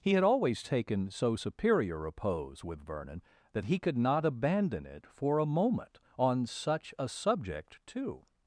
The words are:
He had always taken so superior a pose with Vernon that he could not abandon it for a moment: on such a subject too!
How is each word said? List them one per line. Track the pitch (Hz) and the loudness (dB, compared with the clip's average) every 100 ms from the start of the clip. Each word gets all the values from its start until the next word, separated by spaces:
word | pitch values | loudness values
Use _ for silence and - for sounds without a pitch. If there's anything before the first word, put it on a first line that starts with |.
He | 196 | 4
had | 190 | 4
always | 190 262 160 113 | 6 4 2 0
taken | - 131 113 101 95 | 0 -2 0 -2 -2
so | - 120 | 0 0
superior | 113 - - 220 202 98 80 | 2 -4 -2 2 2 2 -4
a | 78 | -6
pose | - 107 85 69 67 | -4 -2 -2 -4 -10
with | 85 80 | -10 -10
Vernon | 73 76 69 85 _ _ _ | -8 -8 -8 -12 _ _ _
that | 113 | -6
he | 98 185 | -2 -2
could | 180 127 | 0 0
not | 123 147 | 2 2
abandon | 156 120 139 202 196 90 | 0 0 0 2 0 -2
it | 71 73 | -8 -16
for | - - 139 151 | -18 -4 0 2
a | |
moment: | 151 151 226 233 - - _ - | 2 2 2 0 -4 -20 _ 2
on | 127 127 | 2 4
such | 120 - - 156 - - | -2 -4 -2 -2 -4 -6
a | 131 | -6
subject | - 196 226 92 76 - - - | 0 0 0 -2 -6 -8 -20 -12
too! | 247 269 65 _ _ | -6 -6 -8 _ _